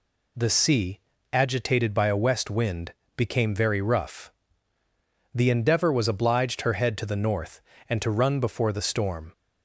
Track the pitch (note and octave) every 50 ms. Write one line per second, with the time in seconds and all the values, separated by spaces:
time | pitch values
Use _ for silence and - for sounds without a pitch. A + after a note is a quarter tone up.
0 | _ _ _ _ _ _ _ A#2 A#2+ A2 - - - - D3 A#2+ F#2 F2+ G2+ _
1 | _ _ _ _ _ _ - B2+ C3+ B2+ B2+ B2+ - - C3+ A#2+ A2+ A2 G2+ G#2+
2 | G#2 G#2+ G2+ G2+ A2 B2+ B2+ - - - G2+ A2+ A#2 G#2 F2+ E2+ E2+ - - _
3 | _ _ _ - A#2+ - - B2+ A#2 G#2+ G2+ G2 A2+ A2 G#2 G2 G2 G#2+ A#2+ G#2
4 | C#2 - - - - - _ _ _ _ _ _ _ _ _ _ _ _ _ _
5 | _ _ _ _ _ _ - A#2+ B2 B2 A#2+ A#2+ A2 C#3 D#3+ D#3+ F3+ E3 C#3 B2
6 | G#2+ A2+ G#2+ F#2+ A#2 A#2 A#2 B2 C3 B2+ - - - A#2+ G#2+ F#2 B2 A#2+ G#2+ -
7 | A2 G2+ G#2+ G2+ G#2 A2 G#2 E2+ E2 - - - _ _ - - - _ A#2+ G#2+
8 | - A#2 G#2 A2 B2+ C#3 C#3 C#3 A#2+ A2 - - A#2 A2 G2 G2 - - - A#2+
9 | G#2+ G2 F2 E2 D#2+ E2 _ _ _ _ _ _